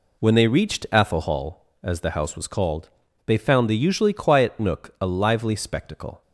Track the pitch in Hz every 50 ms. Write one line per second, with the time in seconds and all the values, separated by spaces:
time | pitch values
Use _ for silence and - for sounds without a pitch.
0 | _ _ _ _ - 110 110 117 113 113 120 170 214 208 - - - - - 107
1 | 101 - 90 80 - - 78 67 67 76 - _ _ _ _ _ - 95 87 82
2 | - 80 - 82 76 73 - 85 80 - - 110 95 85 78 80 - _ _ _
3 | _ _ _ _ _ - 110 107 - - 139 127 120 107 110 110 135 185 190 -
4 | 220 208 196 - - 170 151 139 123 110 - - 110 95 80 - - - _ _
5 | 98 92 90 92 101 107 117 110 117 110 110 - - - - 73 - - 76 _
6 | - - - - _ _